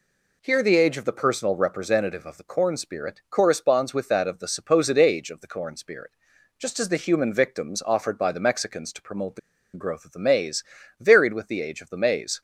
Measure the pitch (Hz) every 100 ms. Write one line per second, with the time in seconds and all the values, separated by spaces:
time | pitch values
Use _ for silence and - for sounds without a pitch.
0 | _ _ _ _ - 262 214 170 165 135
1 | 117 - 135 - 107 92 92 101 90 110
2 | 98 85 80 - - - 180 151 - 82
3 | 73 - _ - 185 156 - 127 131 135
4 | - 101 92 90 90 - - 165 135 135
5 | 160 85 - 80 - 92 82 73 - 73
6 | - _ _ _ _ _ 254 - 208 170
7 | - 165 120 107 131 - 78 101 - 113
8 | 117 101 95 87 117 120 - 87 80 -
9 | - 101 95 - _ _ _ 90 90 80
10 | - 87 113 123 82 76 - - - _
11 | 143 220 127 107 104 104 78 80 - 92
12 | 120 90 52 -